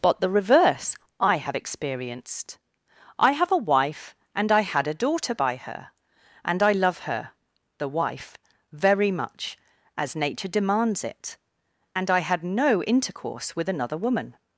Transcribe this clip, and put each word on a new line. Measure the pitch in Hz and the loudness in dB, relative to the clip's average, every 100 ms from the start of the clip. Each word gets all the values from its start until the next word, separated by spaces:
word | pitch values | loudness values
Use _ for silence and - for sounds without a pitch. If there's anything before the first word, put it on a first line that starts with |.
But | 185 - | 2 2
the | 185 | 2
reverse | 202 190 285 294 135 - - _ _ | 0 6 6 6 2 -8 -12 _ _
I | 190 170 | 0 0
have | 123 | -2
experienced. | 131 - - 143 127 123 123 - - - - _ _ _ _ - - | -6 -8 -8 -6 -6 -8 -10 -12 -14 -14 -18 _ _ _ _ -18 2
I | 247 | 2
have | 285 349 | 2 2
a | 370 | 2
wife | 180 135 143 156 - _ _ | 4 2 2 -6 -18 _ _
and | - 214 | -4 4
I | 214 | 4
had | 190 147 139 | 4 0 0
a | |
daughter | 156 262 330 - | -2 0 0 -4
by | - 131 127 | -2 -2 -2
her, | - - 139 _ _ _ _ _ | -12 -14 -16 _ _ _ _ _
and | - 180 | -4 2
I | 208 | 4
love | 202 185 170 | 4 2 0
her | - 113 113 _ _ _ _ _ | -6 -6 -6 _ _ _ _ _
(the | 139 | -6
wife | 151 135 127 - - _ _ _ | -2 -4 -4 -16 -20 _ _ _
)very | 147 190 196 202 | 0 2 4 2
much, | 180 120 _ - - _ _ _ - | 0 -6 _ -14 -14 _ _ _ -6
as | 143 | -6
nature | 156 147 - 190 | -2 -2 -4 -4
demands | 208 196 208 233 196 | -2 0 0 0 -2
it, | 113 - - - _ _ _ _ _ | -6 -10 -18 -18 _ _ _ _ _
and | 185 185 | -4 0
I | 180 | 0
had | 156 180 | 2 -2
no | 175 202 285 202 | 0 0 2 2
intercourse | - 254 - - 120 117 - - | 2 0 0 -8 -10 -10 -8 -4
with | 165 | -4
another | 175 120 156 | -2 -4 -2
woman. | 226 226 117 - _ | -2 -2 -4 -14 _